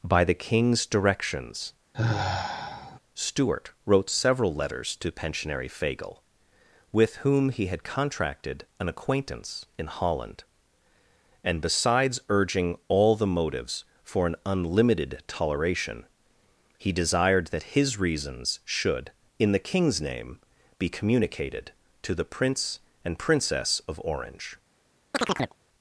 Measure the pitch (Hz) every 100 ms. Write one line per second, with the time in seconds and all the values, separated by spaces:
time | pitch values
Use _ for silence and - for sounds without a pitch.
0 | 87 87 87 85 - 113 120 117 - 107
1 | 98 95 - 71 60 - - _ _ -
2 | 113 101 95 - - - - - - -
3 | _ - - - 123 71 - _ - 98
4 | - - 127 131 101 73 71 62 62 -
5 | 85 - 80 - 76 69 64 - 73 65
6 | - 92 _ _ _ _ _ _ _ 107
7 | 110 - 139 139 135 127 90 98 - -
8 | 143 - 80 69 67 69 - _ 87 -
9 | - 135 - 62 - - - - 78 -
10 | 90 73 55 50 - _ _ _ _ _
11 | _ _ _ _ 90 82 80 - 120 123
12 | 135 120 - 101 92 95 87 87 _ 98
13 | 107 107 101 87 80 64 60 - - _
14 | - 101 87 - 98 95 85 92 120 87
15 | 69 65 - - 80 73 82 90 - 58
16 | - _ _ _ _ _ _ _ 98 90
17 | 85 87 92 95 82 80 - 143 139 104
18 | 90 78 71 62 60 - - - 95 64
19 | - _ _ _ 104 98 - 185 170 101
20 | 73 60 58 - _ _ _ _ 90 -
21 | 104 123 - - 69 60 - _ _ _
22 | - 90 - - 131 135 - - _ _
23 | - 82 - 151 - 67 - - - 80
24 | 82 71 60 - - - _ _ _ _
25 | _ - 226 - 123 _ _ _